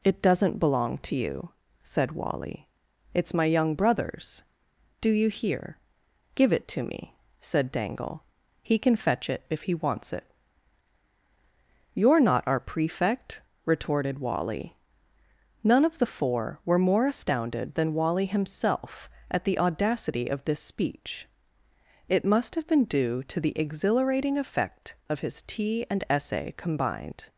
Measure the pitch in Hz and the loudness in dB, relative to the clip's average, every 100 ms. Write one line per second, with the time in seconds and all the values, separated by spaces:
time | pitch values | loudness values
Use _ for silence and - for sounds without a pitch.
0 | - 190 190 180 202 - 160 131 120 127 | 0 2 4 4 2 2 2 2 -2 -6
1 | - 135 90 67 170 _ _ _ - - | -4 -4 -2 -6 -10 _ _ _ -6 -2
2 | 131 151 - 65 67 - _ _ _ _ | -2 -2 -6 -6 -8 -12 _ _ _ _
3 | _ - 175 170 160 160 160 151 208 208 | _ -2 0 0 2 2 2 2 2 2
4 | 87 - - - _ _ _ _ _ _ | -2 -8 -14 -16 _ _ _ _ _ _
5 | 220 214 220 - 214 143 - - _ _ | 0 2 2 0 -4 -4 -8 -16 _ _
6 | _ _ _ - 262 175 - - - - | _ _ _ 2 4 4 0 -6 -6 -8
7 | - _ _ _ - 156 131 127 104 123 | -12 _ _ _ 0 0 0 -2 -4 -6
8 | 120 - _ _ _ _ - 220 254 226 | -8 -10 _ _ _ _ 0 2 4 4
9 | - 123 - 131 _ 156 - 170 151 107 | 2 0 -2 -6 _ -6 -4 -2 -2 -4
10 | - - _ _ _ _ _ _ _ _ | -6 -10 _ _ _ _ _ _ _ _
11 | _ _ _ _ _ _ _ _ _ - | _ _ _ _ _ _ _ _ _ 2
12 | 220 320 220 127 - 131 - 165 160 - | 6 6 6 4 2 -2 -2 -2 -2 0
13 | 180 254 - - _ _ - 160 - 147 | 0 0 -8 -16 _ _ 0 0 0 -2
14 | 139 135 123 73 87 71 - _ _ _ | -2 -4 -4 -2 -2 -4 -8 _ _ _
15 | _ _ _ _ _ _ 214 247 320 - | _ _ _ _ _ _ 4 6 4 2
16 | 240 - 135 120 110 - - 175 185 202 | -2 0 0 0 -2 -6 0 4 4 4
17 | 269 - - 127 117 117 110 - 160 156 | 2 -2 -2 0 -2 -4 -4 -2 0 0
18 | 160 180 190 202 190 - 214 147 - - | 0 0 0 -2 -2 0 0 0 -6 -16
19 | - - - - - 185 175 160 202 233 | -20 -20 -4 -2 0 2 0 2 -2 0
20 | - 120 120 139 - 151 - - 156 - | -4 -4 -2 -2 -2 -4 -4 -2 -4 -4
21 | - - - _ _ _ _ _ _ _ | -12 -12 -14 _ _ _ _ _ _ _
22 | - 185 190 214 240 330 311 311 220 143 | 0 2 4 2 2 -6 2 2 4 2
23 | 120 123 135 170 156 - 151 151 196 240 | 0 -2 -4 -2 -2 0 -4 0 0 2
24 | 262 262 277 285 269 - 95 _ - - | 2 0 0 -2 -2 -2 -4 _ -18 -18
25 | _ 151 131 - - - 208 226 - 202 | _ -4 -4 -8 -10 -6 -4 -4 -2 -4
26 | - 143 - 80 - - 175 151 127 55 | 0 -2 -2 -4 -6 -8 -6 -2 -2 -4
27 | 76 - - | -10 -14 -18